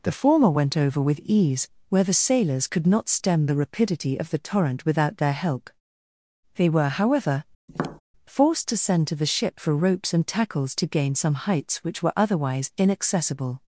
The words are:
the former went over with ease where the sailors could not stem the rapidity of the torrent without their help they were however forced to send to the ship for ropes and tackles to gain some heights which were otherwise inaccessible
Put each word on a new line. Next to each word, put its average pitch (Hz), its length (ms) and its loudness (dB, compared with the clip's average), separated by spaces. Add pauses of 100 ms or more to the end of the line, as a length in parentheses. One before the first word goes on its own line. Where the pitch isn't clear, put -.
the 175 80 0
former 277 380 4
went 143 260 0
over 143 240 0
with 143 240 0
ease 165 460 0 (200)
where 196 140 2
the 190 100 0
sailors 170 520 0
could 165 220 -2
not 202 220 2
stem 165 360 2
the 143 100 0
rapidity 147 640 -2
of 160 120 -6
the 151 80 -2
torrent 151 440 -2
without 151 340 0
their 143 160 0
help 143 360 -4 (840)
they 175 140 2
were 156 200 2
however 196 540 0 (840)
forced 311 420 2
to 233 80 -2
send 170 320 2
to 165 60 -4
the 147 120 -2
ship - 320 -2
for 156 160 0
ropes 180 380 0
and 165 140 2
tackles 151 500 -2
to 170 100 -2
gain 139 280 0
some 147 340 -2
heights - 340 -2
which - 200 -6
were 165 120 2
otherwise 143 600 0
inaccessible 156 880 -2 (160)